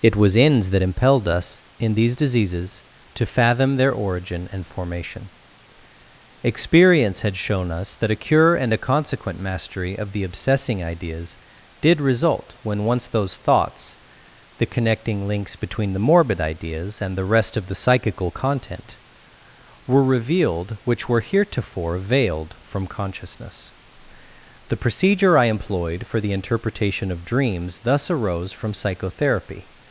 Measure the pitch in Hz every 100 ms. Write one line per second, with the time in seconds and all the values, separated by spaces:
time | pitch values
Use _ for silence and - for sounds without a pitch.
0 | 113 104 104 101 147 131 92 98 92 -
1 | 127 139 98 87 - - - - 113 107
2 | 117 127 143 120 98 87 92 - - -
3 | - - 113 - 120 120 135 135 135 -
4 | 101 90 90 87 90 95 87 - 90 87
5 | - - 101 - - - - - - -
6 | - - - - 120 - - 165 185 170
7 | 107 92 107 95 - 98 90 82 98 -
8 | 107 107 - 151 165 170 123 110 - 143
9 | 147 - - 98 95 92 - 95 90 98
10 | 104 101 92 - - 135 - 101 82 82
11 | 85 80 85 - - - - - 151 160
12 | 139 120 160 120 - - 110 104 107 120
13 | - 113 98 - - 123 85 - - -
14 | - - - - - - 117 - 113 110
15 | - 104 98 104 98 - 101 - 104 95
16 | 117 170 143 87 80 80 82 80 95 -
17 | 95 95 92 113 - 113 92 98 - 127
18 | 110 - 87 - 135 139 - 92 - -
19 | - - - - - - - - - 135
20 | 131 127 113 180 135 85 92 107 - 120
21 | - 117 - 196 208 - - - 85 90
22 | 95 135 110 78 78 - - 101 95 -
23 | 98 - - - - - - - - -
24 | - - - - - - - - 120 -
25 | 190 196 190 156 120 107 - 92 85 85
26 | 113 117 104 98 - 117 113 - 104 -
27 | 95 87 87 123 131 90 87 - 120 143
28 | - 156 104 85 92 - 110 101 101 90
29 | 92 - 143 104 - - - - -